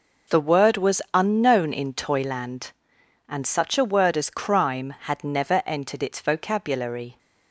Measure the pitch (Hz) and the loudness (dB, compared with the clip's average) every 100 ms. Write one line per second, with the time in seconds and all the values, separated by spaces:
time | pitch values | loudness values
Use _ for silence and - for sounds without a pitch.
0 | _ _ _ 165 147 175 214 214 190 190 | _ _ _ 0 4 6 6 4 0 0
1 | - 185 196 214 240 220 156 143 139 131 | 0 0 2 4 4 4 2 -4 -6 -6
2 | - 139 135 127 123 127 - _ _ _ | -2 -2 -2 -6 -6 -10 -12 _ _ _
3 | _ _ - 143 131 - 160 - 240 196 | _ _ -10 -6 -2 -2 0 0 2 2
4 | 185 160 147 - - 202 147 131 135 - | 2 2 -4 -8 0 2 2 -2 -8 -10
5 | - 143 143 143 139 180 - 151 139 135 | -6 -6 -2 -4 0 0 0 -6 -6 -6
6 | 143 - - 156 - 214 151 135 120 120 | -6 -4 -4 -4 -2 -4 -2 -4 -4 -6
7 | 120 - _ _ _ | -10 -16 _ _ _